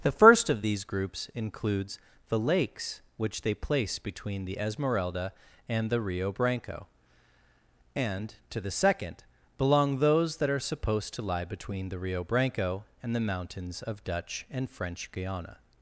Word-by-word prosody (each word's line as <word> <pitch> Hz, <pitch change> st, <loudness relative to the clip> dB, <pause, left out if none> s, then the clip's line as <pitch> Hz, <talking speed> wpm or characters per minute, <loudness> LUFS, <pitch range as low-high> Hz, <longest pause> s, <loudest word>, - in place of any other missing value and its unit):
The -, -, +4 dB
first 230 Hz, +1 st, +11 dB
of 105 Hz, -, +2 dB
these 105 Hz, -2 st, -1 dB
groups 95 Hz, -2 st, -4 dB
includes 100 Hz, -3 st, -3 dB, 0.3 s
the 115 Hz, -, +2 dB
lakes 155 Hz, +6 st, 0 dB, 0.2 s
which 110 Hz, -3 st, -2 dB
they 110 Hz, -, +1 dB
place 130 Hz, -, -1 dB
between 100 Hz, -2 st, -6 dB
the 95 Hz, +2 st, -6 dB
Esmeralda 105 Hz, -5 st, -1 dB, 0.4 s
and 110 Hz, -1 st, 0 dB
the 120 Hz, 0 st, +2 dB
Rio 95 Hz, -2 st, -2 dB
Branco; 125 Hz, +3 st, -1 dB, 1.1 s
and 105 Hz, +3 st, -2 dB, 0.2 s
to 115 Hz, -, -4 dB
the 100 Hz, -, -5 dB
second 195 Hz, -, +2 dB, 0.3 s
belong 140 Hz, 0 st, +5 dB
those 155 Hz, +3 st, +4 dB
that 145 Hz, -3 st, +2 dB
are 140 Hz, -, +1 dB
supposed 110 Hz, -8 st, -2 dB
to 120 Hz, -, -6 dB
lie 90 Hz, -2 st, -2 dB
between 95 Hz, +1 st, -7 dB
the 95 Hz, -, -6 dB
Rio 90 Hz, -1 st, -3 dB
Branco 105 Hz, -3 st, 0 dB, 0.2 s
and 120 Hz, -1 st, -2 dB
the -, -, +1 dB
mountains 90 Hz, -3 st, -4 dB
of 105 Hz, -2 st, -7 dB
Dutch 85 Hz, -2 st, -5 dB
and 130 Hz, -2 st, -3 dB
French 90 Hz, 0 st, -7 dB
Guiana. 95 Hz, -2 st, -7 dB
105 Hz, 155 wpm, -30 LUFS, 95-125 Hz, 1.1 s, first